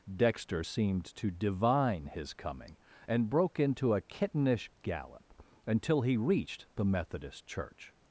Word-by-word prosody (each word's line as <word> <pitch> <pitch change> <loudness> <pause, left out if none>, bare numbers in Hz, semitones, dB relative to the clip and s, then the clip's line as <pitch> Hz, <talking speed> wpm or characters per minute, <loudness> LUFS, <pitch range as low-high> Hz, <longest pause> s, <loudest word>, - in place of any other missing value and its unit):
Dexter 95 -5 +2
seemed 95 +1 0
to 105 - -2
divine 105 - +2
his 75 - -8
coming - - -10 0.3
and 115 -1 +2
broke 170 +2 +3
into 135 -5 +3
a 100 - +1
kittenish 140 - 0
gallop - - -8 0.2
until 135 +6 +2
he 125 0 +3
reached 110 - 0
the 105 - -1
Methodist 90 -4 -2
Church. - - -9
115 Hz, 135 wpm, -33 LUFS, 95-130 Hz, 0.3 s, broke